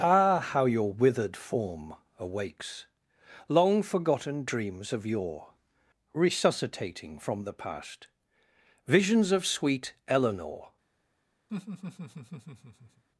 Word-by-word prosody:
Ah, 190 +1 +6
how 140 -4 +1
your 115 -4 +1
withered 120 +2 +2
form 85 - -6 0.2
awakes 95 +2 -8 0.6
Long 185 +6 +5
forgotten 150 -8 -1
dreams 105 -7 -5
of 110 -4 -4
yore 90 -9 -5 0.7
Resuscitating 160 - 0
from 100 +5 -5
the 100 0 -9
past - - -12 0.8
Visions 200 +2 +5
of 190 -1 +2
sweet 135 -7 0
Eleanor! 105 - -1
130 Hz, 85 wpm, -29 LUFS, -, 0.8 s, Ah